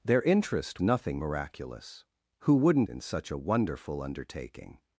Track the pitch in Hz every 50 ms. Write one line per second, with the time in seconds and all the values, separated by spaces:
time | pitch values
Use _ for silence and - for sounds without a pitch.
0 | _ 117 120 127 - 156 185 208 202 - - 80 73 - - - 90 104 123 120
1 | - - 69 69 76 76 73 73 71 73 - - 69 64 60 57 - - - -
2 | _ _ _ _ _ _ _ _ - - 147 135 135 170 165 139 113 - 62 65
3 | - - - 80 - - 76 71 67 85 110 120 110 82 69 64 - - 73 71
4 | 67 69 67 67 67 - - 76 64 57 - - 50 50 - - _ _ _